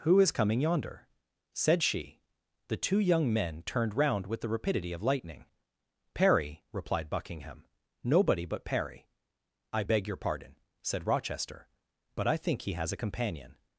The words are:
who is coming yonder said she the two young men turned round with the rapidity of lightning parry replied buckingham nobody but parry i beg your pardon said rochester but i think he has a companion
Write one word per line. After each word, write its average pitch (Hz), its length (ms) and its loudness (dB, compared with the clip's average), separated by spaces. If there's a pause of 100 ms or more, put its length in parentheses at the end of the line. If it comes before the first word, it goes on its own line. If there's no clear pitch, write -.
who 180 160 6
is 196 120 6
coming 113 300 2
yonder 156 460 -2 (460)
said 170 300 2
she - 380 -4 (480)
the 113 80 -2
two - 200 0
young 165 340 4
men 85 300 0
turned 113 320 0
round 113 320 2
with 104 160 -4
the 113 80 -4
rapidity 107 440 -2
of 85 100 -6
lightning 117 420 -2 (720)
parry 90 560 2
replied 85 360 -2
buckingham 76 600 -8 (360)
nobody 127 420 2
but 92 200 -6
parry - 440 -6 (640)
i 110 120 -2
beg 104 260 0
your 98 80 -4
pardon 71 400 -4 (260)
said 85 240 -6
rochester - 600 -4 (480)
but 104 120 0
i 151 100 2
think 139 240 -2
he 87 180 -4
has 85 140 -2
a - 80 -8
companion 85 560 -4 (220)